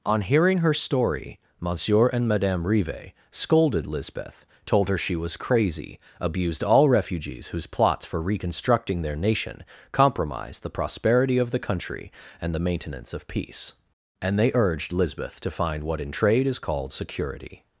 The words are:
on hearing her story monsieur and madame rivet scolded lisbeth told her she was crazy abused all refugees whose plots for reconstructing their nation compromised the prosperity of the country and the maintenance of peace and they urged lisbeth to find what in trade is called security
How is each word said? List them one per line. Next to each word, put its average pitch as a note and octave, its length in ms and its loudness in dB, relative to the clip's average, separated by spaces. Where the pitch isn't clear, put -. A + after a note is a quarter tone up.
on G#2+ 180 2
hearing D#3+ 380 4
her E3 140 4
story F#2 640 0
monsieur G#2 480 4
and A#2+ 200 0
madame F#2+ 380 0
rivet G2 460 0
scolded D3+ 560 2
lisbeth - 600 -8
told G2 240 2
her G2 80 0
she - 180 -2
was E2+ 220 -4
crazy E2+ 640 -2
abused F2 440 -2
all B2+ 260 6
refugees D#2+ 580 0
whose E2 200 -6
plots - 380 0
for - 140 -4
reconstructing F#2 840 0
their D2 120 -2
nation G2+ 480 -2
compromised D2+ 720 0
the - 80 -6
prosperity B2 640 2
of A#2+ 140 0
the B2+ 80 -2
country - 520 -6
and E2+ 140 -2
the E2+ 40 -2
maintenance E2 540 -4
of - 140 -10
peace - 460 -6
and G2 160 2
they A2+ 160 4
urged F#2 360 0
lisbeth E2 480 -2
to F#2 120 -4
find D#2 320 -4
what D#2 180 -4
in D2 100 -6
trade A2+ 360 2
is B2+ 100 -2
called C2+ 340 -4
security - 720 -8